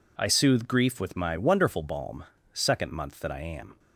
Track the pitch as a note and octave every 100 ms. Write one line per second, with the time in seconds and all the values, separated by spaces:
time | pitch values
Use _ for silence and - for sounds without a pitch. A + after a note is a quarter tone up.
0 | _ - G#2 - D3 B2+ A#2 B2+ B2+ -
1 | F#2 - E2+ E2 B2+ G3 E3 F2 D#2 D2+
2 | C2 - - _ _ - - C3 E2 D#2+
3 | C#2+ - D2+ C#2 E2 D2+ - - _